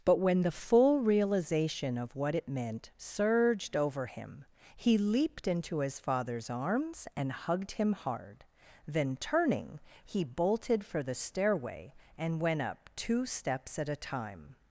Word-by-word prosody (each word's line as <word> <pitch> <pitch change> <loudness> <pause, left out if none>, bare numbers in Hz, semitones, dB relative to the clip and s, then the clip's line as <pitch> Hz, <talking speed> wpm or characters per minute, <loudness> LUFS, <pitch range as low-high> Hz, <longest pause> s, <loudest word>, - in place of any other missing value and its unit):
But 180 - +6
when 185 -1 +4
the 175 -1 +2
full 250 - +6
realization 175 - +2
of 120 0 -7
what 145 +3 -1
it 165 - -2
meant 120 -4 -6
surged 225 0 +2
over 145 -3 0
him, 115 +5 -13 0.3
he 235 -2 +4
leaped 235 +8 +1
into 170 -3 -1
his 140 0 -2
father's 125 -3 -3
arms 220 - -2
and 135 -2 -2
hugged 180 +8 -3
him 210 -1 +1
hard, 115 - -8 0.4
then 145 -4 0
turning, 320 - 0 0.2
he 195 -4 -2
bolted 200 - +1
for 165 -8 -4
the 130 -1 -4
stairway, 190 +9 -1 0.2
and 160 0 -2
went 165 -3 +1
up 130 - -6
two 240 +2 0
steps 130 - -2
at 150 -1 -3
a 145 - -1
time. 105 - -8
165 Hz, 150 wpm, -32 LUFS, 135-210 Hz, 0.4 s, But